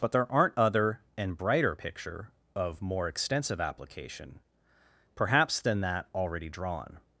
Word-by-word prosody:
But 115 - 0
there 125 -1 +3
aren't 135 -1 +4
other 110 -1 +4 0.2
and 95 -6 -5
brighter - - +3
picture, - - -10 0.2
of 85 -3 -4
more 95 -2 -2
extensive 135 - -1
application, - - -8 0.7
perhaps, - - +4
than 110 -5 +1
that 90 -1 -2
already 85 -3 -3
drawn. 90 0 -8
95 Hz, 135 wpm, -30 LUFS, 90-115 Hz, 0.7 s, aren't